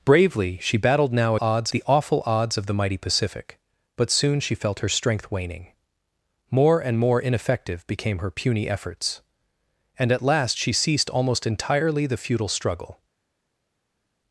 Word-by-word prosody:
Bravely 140 Hz, -, +5 dB
she 115 Hz, -, +1 dB
battled 140 Hz, +4 st, +3 dB
now 115 Hz, -2 st, +2 dB
odds 115 Hz, +1 st, 0 dB
the 120 Hz, -, -2 dB
awful 145 Hz, +2 st, +2 dB
odds 110 Hz, 0 st, 0 dB
of 105 Hz, -, -6 dB
the 105 Hz, -, -3 dB
mighty 100 Hz, -1 st, -1 dB
Pacific, 95 Hz, -, -2 dB, 0.4 s
but 120 Hz, -2 st, 0 dB
soon 145 Hz, 0 st, +3 dB
she 125 Hz, -, -2 dB
felt 105 Hz, -2 st, -4 dB
her 105 Hz, -, -2 dB
strength 110 Hz, +1 st, -1 dB
waning. 90 Hz, -3 st, -8 dB, 0.8 s
More 150 Hz, +6 st, +5 dB
and 120 Hz, -3 st, -2 dB
more 120 Hz, +1 st, +3 dB
ineffective 120 Hz, -7 st, -3 dB
became 105 Hz, -1 st, -4 dB
her 95 Hz, +3 st, -6 dB
puny 110 Hz, +2 st, -2 dB
efforts, 100 Hz, -3 st, -4 dB, 0.8 s
and 125 Hz, -2 st, +2 dB
at 125 Hz, 0 st, 0 dB
last 140 Hz, -2 st, +2 dB
she 125 Hz, -, -1 dB
ceased 150 Hz, +1 st, +2 dB
almost 125 Hz, -2 st, 0 dB
entirely 145 Hz, +7 st, 0 dB
the 120 Hz, -4 st, -3 dB
futile 115 Hz, -3 st, -3 dB
struggle. -, -, -4 dB
120 Hz, 155 wpm, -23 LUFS, 105-135 Hz, 0.8 s, Bravely